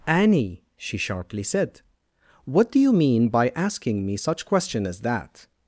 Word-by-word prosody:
"Annie," 160 - +3
she - - -7
sharply 95 +3 -5
said, 105 - -2 0.6
"what 210 - +3
do 275 - +4
you 275 -1 +6
mean 130 - +4
by 120 +2 +2
asking 160 - -3
me 100 +1 -4
such 155 +11 -3
question 190 - -1
as 90 +1 -10
that?" 120 0 -5
125 Hz, 160 wpm, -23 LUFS, -, 0.6 s, you